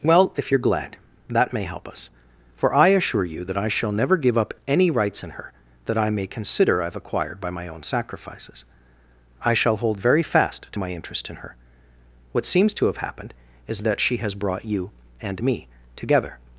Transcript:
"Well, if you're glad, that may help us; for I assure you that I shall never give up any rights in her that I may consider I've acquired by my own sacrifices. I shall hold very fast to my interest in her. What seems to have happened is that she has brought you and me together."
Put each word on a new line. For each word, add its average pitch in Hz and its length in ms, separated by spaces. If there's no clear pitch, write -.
"Well, 170 320
if - 140
you're 123 200
glad, 76 280
that 120 240
may 107 100
help 85 240
us; - 220
for - 180
I 147 140
assure 185 360
you 85 220
that 92 140
I 104 100
shall 104 240
never 135 240
give 127 220
up 110 160
any 170 240
rights 107 340
in 82 80
her - 200
that 110 100
I 107 120
may 101 160
consider 104 560
I've 85 140
acquired 92 460
by 90 80
my 87 180
own 82 160
sacrifices. - 800
I 120 100
shall 113 240
hold 107 220
very 131 260
fast - 480
to 107 80
my 92 140
interest 87 400
in 85 60
her. - 200
What 120 120
seems 202 300
to 117 120
have 95 120
happened - 340
is 104 140
that 104 200
she 120 180
has 101 160
brought 98 320
you 98 240
and 98 200
me 120 280
together." 123 440